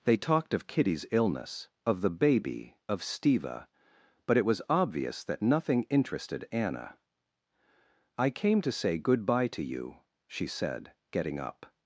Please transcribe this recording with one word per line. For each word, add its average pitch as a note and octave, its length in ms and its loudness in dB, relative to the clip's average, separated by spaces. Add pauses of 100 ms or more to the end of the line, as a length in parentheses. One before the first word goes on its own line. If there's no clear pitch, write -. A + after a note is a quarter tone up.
They A#2 140 4
talked D#3+ 360 0
of G2+ 140 -4
Kitty's F2+ 440 0
illness, G#2 580 -2 (160)
of F#2+ 160 2
the G2 80 2
baby, E2+ 760 0
of G2+ 140 -4
Stiva, C#2 640 -2 (580)
but A#2+ 120 4
it G#2+ 80 4
was G#2+ 240 2
obvious F2+ 540 0
that - 180 -4
nothing B2+ 480 2
interested F#2+ 640 -2
Anna. D#2 460 -4 (1200)
"I C3 120 2
came G#3 340 2
to B2+ 80 0
say F2 260 0
good A#2 280 2
bye B2 240 2
to - 140 -6
you," B1+ 380 -8 (260)
she - 200 -6
said, A#1+ 460 -6 (180)
getting D2+ 280 -2
up. - 340 -10 (120)